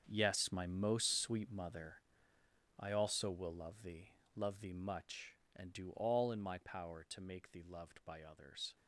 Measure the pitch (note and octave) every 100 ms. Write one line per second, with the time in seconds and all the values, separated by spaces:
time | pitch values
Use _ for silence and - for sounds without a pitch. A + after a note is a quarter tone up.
0 | - G#2 G#2 - - F#2 F2+ F#2 G#2 A2
1 | - - - A2+ G#2 G2 F2 E2 D#2+ -
2 | _ _ _ _ _ _ _ - G2+ G#2
3 | G#2 - G#2 F2+ F2+ E2+ E2 G#2 G2 E2
4 | F#2 - _ - G2+ G2 G2 F2+ G2 F2+
5 | - - - - _ - F#2 F#2 F2+ -
6 | A2+ A#2+ A#2+ A2 G2 F#2 - F#2+ E2+ E2
7 | D#2+ - F#2+ F#2 - F#2 E2+ F2 E2 -
8 | - D#2+ D#2 D2+ C#2+ D2+ - -